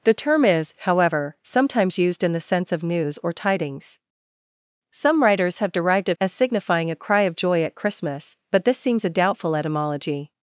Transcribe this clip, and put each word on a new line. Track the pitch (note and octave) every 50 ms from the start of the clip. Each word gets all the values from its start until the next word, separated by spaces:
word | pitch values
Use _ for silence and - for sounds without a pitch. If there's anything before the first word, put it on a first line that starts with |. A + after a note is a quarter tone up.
| _
The | A3+ A3+
term | - - D4 D4+ D#4 C#4
is, | G#3 F3 D#3+ D#3 - - _
however, | - G3 F3 F3+ F3 E3+ D#3+ D3+ C#3+ C#3+ - _ _
sometimes | - - B3+ C4+ C#4 - A#3+ F#3+ F#3 - -
used | F3+ F3+ F3 - -
in | E3+ E3
the | E3+
sense | - - F#3+ F3+ F3+ -
of | F3+ D#3+
news | E3+ E3+ F3 E3+ D#3+ D3 D3 -
or | - E3+
tidings. | E3+ - - G3+ G3 F3+ D#3 C#3+ C#3 - - - - _ _ _ _ _ _ _ _ _ _ _ _ _ _ _ _ _ _ _
Some | - - - C#4+ D#4+ D#4 C4+
writers | G#3+ G3+ F#3 F3+ F3+ F3+ -
have | G#3+ F#3
derived | - F3+ E3 F3+ F#3 - F3+ -
it | F3 _
as | F#3+ F#3+ -
signifying | - B3+ B3+ A#3+ G3+ - - F3 E3 E3 E3
a | D#3+
cry | _ - - G#3 G#3
of | G3+ F#3 E3
joy | - - F3+ F3+ E3+ D#3+
at | - _
Christmas, | - - G#3 - - F#3 D3+ C#3 C#3+ - - - _ _ _
but | - F#3+ F#3
this | A#3+ C4 -
seems | - C4 A#3 A3+ G#3+
a | -
doubtful | E3 F#3 F3+ F#3+ - _ - E3 D#3
etymology. | D3+ D3 D#3 D#3 D3+ D3+ D3+ D3 C#3+ - D#3+ D3 C#3+ D3 - _ _ _